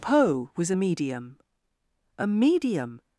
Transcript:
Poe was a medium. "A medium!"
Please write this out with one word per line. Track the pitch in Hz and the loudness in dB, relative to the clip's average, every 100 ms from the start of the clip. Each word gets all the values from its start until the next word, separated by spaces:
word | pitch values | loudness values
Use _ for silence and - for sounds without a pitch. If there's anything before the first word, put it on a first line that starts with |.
Poe | - 294 240 135 123 - | 2 2 4 0 -4 -6
was | 170 | -2
a | |
medium. | 190 190 170 139 127 123 131 _ _ _ _ _ _ _ - | 0 0 -2 -4 -6 -12 -20 _ _ _ _ _ _ _ -4
"A | 202 | -2
medium!" | 208 269 349 262 175 120 120 _ | 2 4 2 0 -4 -6 -12 _